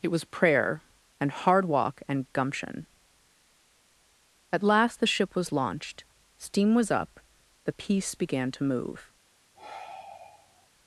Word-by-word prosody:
It 175 Hz, -, -1 dB
was 165 Hz, -2 st, -1 dB
prayer -, -, +3 dB, 0.4 s
and 140 Hz, 0 st, 0 dB
hard 185 Hz, +6 st, +4 dB
walk 150 Hz, -3 st, 0 dB
and 135 Hz, -1 st, -4 dB
gumption. 135 Hz, +1 st, -4 dB, 1.6 s
At -, -, -1 dB
last 215 Hz, +3 st, +4 dB
the 230 Hz, -, +2 dB
ship 205 Hz, -2 st, +1 dB
was 180 Hz, -3 st, -2 dB
launched, 140 Hz, -3 st, -4 dB, 0.3 s
steam 205 Hz, +3 st, +2 dB
was 235 Hz, -4 st, +3 dB
up, -, -, -2 dB, 0.5 s
the -, -, -1 dB
Peace 195 Hz, -3 st, -2 dB
began 135 Hz, -8 st, -3 dB
to 140 Hz, -, -6 dB
move. 130 Hz, -3 st, -4 dB
175 Hz, 120 wpm, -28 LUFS, 140-205 Hz, 1.6 s, hard